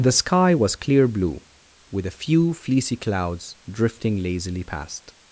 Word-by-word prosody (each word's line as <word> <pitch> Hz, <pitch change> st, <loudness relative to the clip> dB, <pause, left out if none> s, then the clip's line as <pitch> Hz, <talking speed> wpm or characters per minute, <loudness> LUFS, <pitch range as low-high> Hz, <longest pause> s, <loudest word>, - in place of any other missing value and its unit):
The 130 Hz, 0 st, +5 dB
sky 180 Hz, +7 st, +5 dB
was 160 Hz, -, +2 dB
clear 140 Hz, -3 st, +4 dB
blue, 95 Hz, -7 st, -3 dB, 0.5 s
with 95 Hz, -1 st, -4 dB
a -, -, -4 dB
few 165 Hz, -, +1 dB
fleecy 130 Hz, -5 st, -1 dB
clouds 85 Hz, -5 st, -5 dB
drifting 110 Hz, -1 st, -2 dB
lazily 90 Hz, 0 st, -5 dB
past. 80 Hz, -4 st, -11 dB
110 Hz, 145 wpm, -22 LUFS, 90-135 Hz, 0.5 s, The